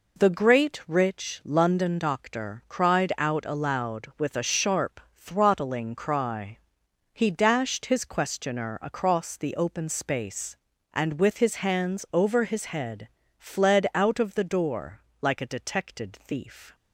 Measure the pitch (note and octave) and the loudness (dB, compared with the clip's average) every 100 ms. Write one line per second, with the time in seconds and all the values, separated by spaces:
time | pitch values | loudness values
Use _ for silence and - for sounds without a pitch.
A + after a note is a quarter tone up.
0 | _ _ G3 F3 G#3+ B3+ D4 - - E3 | _ _ 2 6 6 6 4 -4 -2 2
1 | F#3 - - - - D3 F3 F3+ F3+ E3+ | 2 0 -12 -12 -2 2 4 4 0 0
2 | E3 C3+ - A#2 G#2 G#2+ _ - F3+ F3+ | -2 -4 -8 -10 -8 -12 _ 0 4 4
3 | F#3 - D3+ D#3 - D3 D3 C3 A#2+ A2 | 2 -2 -2 -2 -4 -4 -2 -2 -4 -6
4 | - _ D3 B2 B2 - G#3 F#3 C3+ - | -12 _ -4 -2 -2 0 0 0 -2 -6
5 | _ _ - F3+ G#3 F#3+ C3+ B2 A2+ A#2 | _ _ -6 4 4 4 -2 -4 -6 -8
6 | - D3 B2+ A2 G2+ A2+ _ _ _ _ | -2 -2 -2 -4 -8 -14 _ _ _ _
7 | _ - A3 D#3+ G#3+ A#3+ C4 - - B3+ | _ -2 -2 4 4 4 0 -6 -2 -2
8 | - - D3 - C#3 B2 A2+ A2 - - | -2 -4 -4 -4 -6 -4 -6 -6 -10 -2
9 | F#3 E3+ - - C#3+ - E3+ - D#3+ - | 2 2 0 -8 -6 -2 -4 -2 -6 -6
10 | - C3 G2+ - - - _ _ _ - | -4 -4 -4 -8 -10 -14 _ _ _ -2
11 | D#3 D3 G3+ - A3+ - G3 F#3 F3+ F#3+ | -2 2 0 2 0 0 0 0 -2 -4
12 | - E3+ G#3 A#3+ A3 A3 - D#3+ A#2+ G#2+ | -2 0 2 0 0 -4 -6 -6 -6 -8
13 | B2 _ _ _ - - F#3+ G3+ F#3+ - | -16 _ _ _ -10 2 6 6 4 2
14 | G3+ A3+ G#3+ G#3+ F#3 F#3 D#3+ A2 D2 G2+ | 2 2 -2 -2 0 0 0 -2 -8 -16
15 | _ _ C#3 C3+ C3 B2 - F#3+ - - | _ _ -2 -2 -4 -8 -4 -6 -6 -12
16 | G#2+ - - C#3 - - - _ _ | -12 -12 -8 -8 -8 -20 -20 _ _